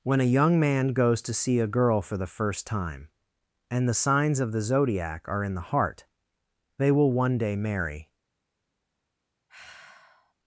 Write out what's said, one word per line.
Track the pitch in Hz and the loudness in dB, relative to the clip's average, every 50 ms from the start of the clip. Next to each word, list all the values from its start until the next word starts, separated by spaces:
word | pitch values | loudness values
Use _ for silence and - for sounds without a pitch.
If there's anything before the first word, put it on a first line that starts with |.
| _ | _
When | 135 135 135 | 0 0 2
a | 131 | 4
young | 123 123 135 147 165 175 165 | 4 4 4 4 4 4 4
man | 156 143 139 135 131 135 123 | 2 2 2 2 0 0 0
goes | 127 123 120 117 113 - | 2 2 2 2 0 -2
to | - 113 | -6 -6
see | - - 131 123 120 | -4 0 0 0 0
a | 113 | 0
girl | 107 104 123 123 120 110 104 | 0 0 2 2 2 2 0
for | 92 - 107 | 0 -2 -6
the | 92 92 | -6 -6
first | 87 - - 110 104 98 - - | -6 -4 -4 -4 -2 -2 -6 -6
time, | - 117 101 90 82 71 67 69 - _ _ _ _ _ _ _ _ _ _ _ _ | -6 -4 -4 -4 -6 -8 -10 -16 -20 _ _ _ _ _ _ _ _ _ _ _ _
and | 120 123 127 | -4 -2 0
the | 123 113 | 0 0
signs | - - 143 139 143 147 151 147 131 | 0 0 2 2 2 2 0 0 0
of | 131 113 | -2 -2
the | 110 113 | -2 -4
zodiac | 104 107 131 139 143 127 104 92 85 80 80 80 _ | -2 0 0 2 2 2 0 -2 -4 -6 -8 -10 _
are | - 95 101 101 | -6 -4 -4 -4
in | 98 95 | -4 -4
the | 90 | -6
heart, | 85 - 139 143 110 76 - - - _ _ _ _ _ _ _ _ _ _ _ _ _ _ - | -6 -4 -2 0 0 -2 -4 -10 -20 _ _ _ _ _ _ _ _ _ _ _ _ _ _ 0
they | 139 143 | 2 2
will | 143 143 147 135 | 4 4 4 4
one | 123 123 127 127 127 | 2 2 0 0 0
day | 117 113 104 104 | 0 0 -2 -2
marry. | 101 104 107 104 95 87 78 73 78 78 _ _ _ _ _ _ _ _ _ _ _ _ _ _ _ _ _ _ _ _ _ _ _ _ _ _ _ _ _ - - - - - - - - - - - _ _ _ _ _ _ _ _ | -2 -2 -2 -2 -2 -2 -4 -6 -10 -14 _ _ _ _ _ _ _ _ _ _ _ _ _ _ _ _ _ _ _ _ _ _ _ _ _ _ _ _ _ -20 -20 -20 -20 -20 -20 -20 -20 -20 -20 -20 _ _ _ _ _ _ _ _